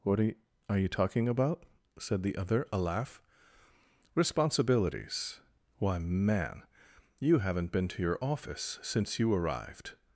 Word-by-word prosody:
"What 100 +1 +3 0.5
are 100 - +2
you 95 -1 +3
talking 105 +6 +1
about?" 130 +7 +1 0.4
said 95 -2 -2
the 100 - -1
other 110 +8 0
a 100 - 0
laugh. 85 -2 -3 0.9
"Responsibilities! 145 - +2 0.4
Why, 95 -3 0
man, 95 +3 0 0.6
you 160 +3 +6
haven't 90 -4 -2
been 95 -2 +1
to - - -6
your 85 -1 +1
office 140 +3 -4
since 110 +1 -1
you 115 -1 +4
arrived." 80 -9 -3
100 Hz, 130 wpm, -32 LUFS, 90-120 Hz, 0.9 s, you